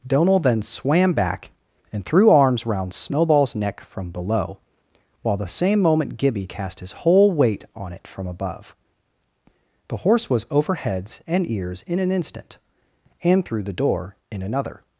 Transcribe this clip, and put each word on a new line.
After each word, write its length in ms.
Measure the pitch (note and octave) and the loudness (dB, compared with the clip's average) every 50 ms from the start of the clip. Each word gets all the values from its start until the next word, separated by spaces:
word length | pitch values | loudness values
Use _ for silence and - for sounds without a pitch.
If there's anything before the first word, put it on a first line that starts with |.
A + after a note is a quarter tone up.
| - | -2
Donal 340 | B2+ C3+ C#3+ E3 F#3 G3 F#3 | 0 0 2 4 4 2 4
then 220 | D3+ C3 A#2 A2+ | 4 2 2 2
swam 520 | G#2 - - - - C3 D3+ F3 F#3 F#3+ D#3+ | -2 -4 -6 -4 -2 0 2 2 2 2 2
back, 380 | A#2+ F#2+ F2+ F2+ - - - _ _ _ _ _ _ _ _ - | 0 0 -2 -2 -6 -10 -20 _ _ _ _ _ _ _ _ -8
and 120 | G#2 F#2 | -8 -6
threw 240 | - - F3+ A3 A3+ | 2 4 4 6 8
arms 360 | F3 D3 C#3 C3 B2+ A2+ - | 8 6 6 4 2 0 -2
round 280 | A#2 G#2+ F#2+ F#2 F#2 F2+ | -2 -2 -2 -2 -4 -4
Snowball's 600 | - - - C3+ D3 E3 D#3+ D#3 D3 C#3+ B2+ - | -8 -6 -4 0 0 2 4 4 4 4 2 0
neck 260 | A2 G#2 G2+ - - | -2 -2 -2 -4 -6
from 300 | - _ - G2 F#2 F2 | -20 _ -10 -8 -8 -8
below, 480 | E2+ F2 F2+ G2 A2+ G#2+ F2 - G2 _ _ _ _ _ _ _ _ _ _ _ _ _ | -6 -6 -4 -2 0 0 -2 -4 -8 _ _ _ _ _ _ _ _ _ _ _ _ _
while 160 | _ A#2 G2+ | _ -2 -2
the 100 | F#2+ G2+ | -2 -2
same 340 | F2+ - - E3+ F#3+ G#3 G#3+ | -4 -2 0 0 0 2 2
moment 360 | F#3+ E3 D#3+ D#3+ D3 A#2+ A#2+ | 4 4 2 2 0 -4 -4
Gibbie 300 | A2+ C#3 C#3 A#2 G2+ F#2+ | -2 -2 0 0 -2 -6
cast 340 | F#2 - - G2 F#2 - - | -8 -8 -8 -8 -8 -8 -10
his 120 | F#2 F#2 | -12 -14
whole 400 | - - - D#3+ F3+ G3 G3+ G#3 | -14 -2 2 4 6 6 6 4
weight 340 | F3+ D3 C3+ A2+ G#2 - - _ _ | 4 2 2 2 2 -2 -8 _ _
on 180 | - G2 F2+ E2+ | -10 -10 -10 -10
it 140 | - _ | -12 _
from 200 | - - - F#2 | -16 -10 -8 -8
above: 480 | F2+ F2 E2+ F#2+ F#2 D2 - - - - _ _ _ _ _ _ _ _ _ _ _ _ _ _ _ _ _ _ _ _ _ _ | -8 -6 -4 -6 -6 -6 -10 -16 -20 -20 _ _ _ _ _ _ _ _ _ _ _ _ _ _ _ _ _ _ _ _ _ _
the 100 | - - | -8 -8
horse 320 | - - F#3+ A3+ A3+ - - | -2 2 2 2 2 2 0
was 160 | C3 A2+ - _ | -2 -2 0 _
over 240 | C#3 C#3+ D3+ - F#3 | 0 0 0 0 -4
heads 460 | - - A#2 F#2+ F#2 F#2+ - - - - | -2 -2 -4 -4 -4 -4 -6 -8 -8 -4
and 240 | - E3 F#3+ F3+ - | -2 -2 -2 0 -2
ears 320 | A#2 G2 F2+ F2+ F#2 - - | -4 -4 -4 -6 -8 -10 -6
in 120 | - E3+ F#3+ | -6 -4 -2
an 140 | F#3 F#3 | -2 -2
instant, 460 | F#3+ F#3 D#3+ - - - - _ - _ _ _ _ _ _ _ _ _ _ _ _ _ - | -2 -2 -4 -4 -8 -10 -16 _ -20 _ _ _ _ _ _ _ _ _ _ _ _ _ 2
and 220 | E3+ F#3 F#3+ F3+ | 2 2 2 2
through 180 | - A#2 G#2+ | 0 -4 -4
the 100 | F#2+ G2+ | -4 -4
door 440 | F#2 F#2 C3+ C#3 G2+ E2+ F2+ G2 - _ _ _ | -4 0 0 0 0 0 -4 -8 -14 _ _ _
in 120 | G#2+ G2 | -8 -6
another. 400 | F#2 G2 A#2 C#3 B2 F2 - - _ _ _ | -6 -2 -2 -2 -4 -4 -10 -12 _ _ _